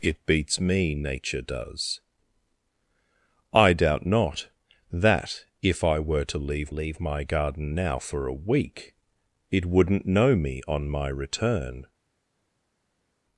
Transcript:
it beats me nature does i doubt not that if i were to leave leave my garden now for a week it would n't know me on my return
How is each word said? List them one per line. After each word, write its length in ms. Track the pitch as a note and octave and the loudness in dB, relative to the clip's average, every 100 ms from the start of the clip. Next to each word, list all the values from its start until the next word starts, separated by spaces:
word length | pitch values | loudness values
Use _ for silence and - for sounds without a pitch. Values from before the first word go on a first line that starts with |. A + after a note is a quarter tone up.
it 240 | E2+ D#2 | 0 -2
beats 340 | - D#2+ D2+ - | 0 0 0 -2
me 360 | F2+ F#2+ F2 | 0 2 0
nature 460 | D2 D2 C2 - C#2 | -2 -4 -6 -6 -8
does 600 | B1 B1+ A1+ - - - _ _ _ _ _ _ _ _ _ _ _ _ _ _ _ | -6 -8 -8 -10 -8 -8 _ _ _ _ _ _ _ _ _ _ _ _ _ _ _
i 200 | A2 G2+ | 6 6
doubt 320 | E2+ E2 C#2+ | 6 2 2
not 420 | F2 A2 F2 - - _ _ _ _ | 0 0 0 -4 -14 _ _ _ _
that 520 | E2+ G#2+ F2+ - - _ _ | 2 4 2 -2 -14 _ _
if 220 | F#2+ E2+ | 0 2
i 160 | E2+ D#2 | 2 0
were 260 | D#2 D2+ | 0 -2
to 140 | C#2+ D#2 | -2 -6
leave 340 | C#2+ D2 D2 | -4 -6 -6
leave 320 | D2+ D#2 D2+ | -6 -6 -4
my 240 | D#2+ D2 | -4 -4
garden 500 | C#2+ D#2+ D2 C#2 D2+ | -2 -2 -2 -4 -4
now 240 | D#2 F2+ C2 | -2 -2 -4
for 300 | - D2 C2 | -6 -6 -6
a 60 | |
week 600 | C2+ F2 C#3+ - - - _ _ _ _ _ _ | -6 -2 -2 -2 -10 -20 _ _ _ _ _ _
it 160 | F#2+ F2 | -2 2
would 260 | F2+ F2+ | 4 6
n't 140 | G2 - | 4 4
know 300 | F#2+ B2+ A2 | 4 6 4
me 260 | C#2+ C2 - | 2 -4 -4
on 220 | D2+ D2 | -2 -2
my 180 | D2 C#2 | -2 -4
return 800 | C2+ C#2 - A2+ G#2 B1+ B1+ C#2 _ _ _ _ _ _ _ _ _ _ _ _ _ _ | -4 -6 -4 -2 -2 -4 -10 -16 _ _ _ _ _ _ _ _ _ _ _ _ _ _